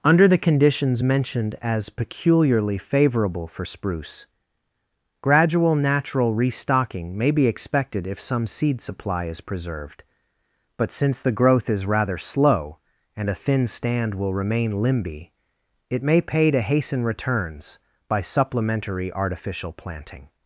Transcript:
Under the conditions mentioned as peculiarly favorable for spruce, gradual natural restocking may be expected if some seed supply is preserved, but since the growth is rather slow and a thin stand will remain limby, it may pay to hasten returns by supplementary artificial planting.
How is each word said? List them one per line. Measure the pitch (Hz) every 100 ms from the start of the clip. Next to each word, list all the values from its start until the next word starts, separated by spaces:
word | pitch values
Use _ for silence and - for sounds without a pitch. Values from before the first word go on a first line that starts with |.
Under | 147 170 196
the | 180
conditions | - 147 147 - 135 120
mentioned | 127 135 131 123 107 -
as | 117 113 -
peculiarly | - 117 - 170 165 151 113 104 101
favorable | - 139 147 117 101 87 82
for | -
spruce, | 90 - 101 82 76 - - _ _ _ _ _ _ _ _ _
gradual | 135 147 165 170 170
natural | 151 139 143 - 135 120
restocking | 110 127 - - 131 123 92 85 95
may | 127
be | 151 127
expected | - - 139 135 101 90
if | 98
some | - 120 113
seed | - 151 127
supply | - 98 104 87
is | 87 82
preserved, | - 92 85 78 73 - _ _ _ _ _ _ _ -
but | 110
since | - 143 131
the | 131
growth | 113 127 127 -
is | 101 95
rather | 107 98 87
slow | - 139 143 98 73 76 _ _ _
and | - 101
a |
thin | 95 - 135
stand | 120 - 120 120 113
will | 95 98
remain | 95 98 113 117 101
limby, | 120 131 87 76 80 _ _ _ _ _ _
it | 123
may | 139 165
pay | 170 156 156
to | 139
hasten | 101 147 - 131
returns | 117 110 - 120 82 76 - - _ _ _
by | 107
supplementary | - - 131 123 110 110 104 92 92
artificial | - 95 87 - 90 85
planting. | - 92 78 76 71 71 _